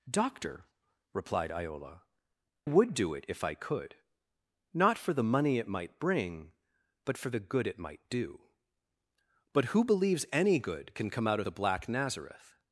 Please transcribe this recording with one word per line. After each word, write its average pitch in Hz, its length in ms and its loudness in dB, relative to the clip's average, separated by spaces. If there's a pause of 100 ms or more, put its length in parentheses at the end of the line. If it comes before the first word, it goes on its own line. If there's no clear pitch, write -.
"Doctor," 196 560 -2 (480)
replied 90 380 -2
Iola, 80 520 -8 (600)
"would 190 300 4
do 92 200 2
it 69 140 -8
if - 160 -4
I 78 100 -2
could, 76 420 -6 (800)
not 202 240 4
for - 160 -4
the 131 100 2
money 135 340 4
it 113 100 -2
might 92 320 -6
bring, 90 520 -2 (520)
but 135 140 -2
for 135 120 -8
the 117 100 -2
good 113 280 0
it 90 120 -6
might 76 300 -12
do. 110 320 -4 (1120)
But 135 120 6
who 214 180 4
believes 196 480 2
any 170 280 4
good 80 360 -6
can 107 140 -2
come 113 180 0
out 107 120 2
of 98 60 -4
the 92 80 -2
black 95 380 -2
Nazareth?" 120 680 -6 (160)